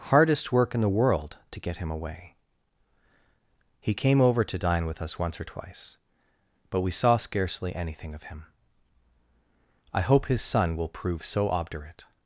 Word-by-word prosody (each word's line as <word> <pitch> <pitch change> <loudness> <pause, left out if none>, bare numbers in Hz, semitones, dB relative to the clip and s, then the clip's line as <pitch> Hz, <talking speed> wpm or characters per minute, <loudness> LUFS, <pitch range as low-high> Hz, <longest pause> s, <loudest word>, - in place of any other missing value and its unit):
Hardest 150 +1 +5
work 125 -1 +2
in 115 - 0
the 105 - +2
world 95 - +1
to - - -10
get 85 -1 -7
him 85 -2 -7
away. 80 +2 -10 1.4
He 105 - -2
came 135 +6 +3
over 125 -3 +5
to 100 - -6
dine 85 -2 0
with 80 +1 -7
us 80 0 -5
once 85 -2 -5
or - - -8
twice, - - -14 0.7
but 95 - -1
we 90 0 -2
saw 120 +6 +5
scarcely 95 -4 -2
anything 80 -2 -9
of 75 - -15
him. 80 -2 -15 1.5
I - - 0
hope 135 +1 +4
his 130 -5 +1
son 90 -8 +3
will 80 -1 -5
prove 85 -1 -6
so 100 0 +2
obdurate." 85 -2 -6
90 Hz, 165 wpm, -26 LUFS, 80-115 Hz, 1.5 s, Hardest